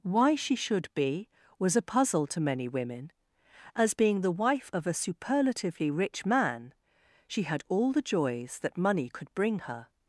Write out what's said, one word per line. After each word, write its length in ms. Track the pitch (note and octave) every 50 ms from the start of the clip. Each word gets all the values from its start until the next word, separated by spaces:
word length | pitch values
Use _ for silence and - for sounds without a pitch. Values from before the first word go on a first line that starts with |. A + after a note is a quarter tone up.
| -
Why 320 | F#3 F#3 A3+ B3+ D4 D#4
she 200 | C#4 - - C4+
should 340 | A3+ - - A3 F#3 D#3 - _
be, 340 | D3+ C#3 C3+ C#3 F3+ G#3+ _ _ _ _ _ _ _
was 160 | F#3 F#3 E3+
a 60 | A#3
puzzle 440 | - - - C4 C4+ - - D#3+ D3
to 120 | - - E3+
many 280 | D#3 C#3+ C3+ B2+ B2+
women, 440 | B2 C3 C3 B2 A#2+ A#2+ A#2+ C3+ E3 _ _ _ _ _ _ _ _ - - - - _
as 180 | - A3+ A3 -
being 280 | - A3 G#3+ G#3 G3
the 100 | F#3 F#3
wife 400 | E3+ F3+ A3 B3+ C#4+ C4 - -
of 140 | - F3 D#3
a 80 | F3 E3
superlatively 960 | - - - F3 _ - - C4+ C#4+ C#4 C4 A#3+ - - F3+ D#3+ - D#3+ D3
rich 340 | C#3+ D#3+ G3 - - - -
man, 500 | F#3+ A#3 C4+ A3 C#3 A#2+ A#2 A#2+ B2+ _ _ _ _ _ _ _ _ _ _ _ _
she 160 | - A3+ F3+
had 200 | C#3+ D#3+ C#3+ - _
all 240 | F#3 G3 A#3+ C4
the 100 | C4 D4+
joys 560 | - - A3 F3 D3 C3 A#2+ A#2+ A#2+ B2+ - -
that 180 | - - _ F3
money 320 | F3+ G3 G#3 F3 B2+ B2
could 220 | - - D#3 - _
bring 260 | F#3+ G3 A3+ A3 F#3
her. 280 | - - A#2+ A#2 A#2 _ _ _ _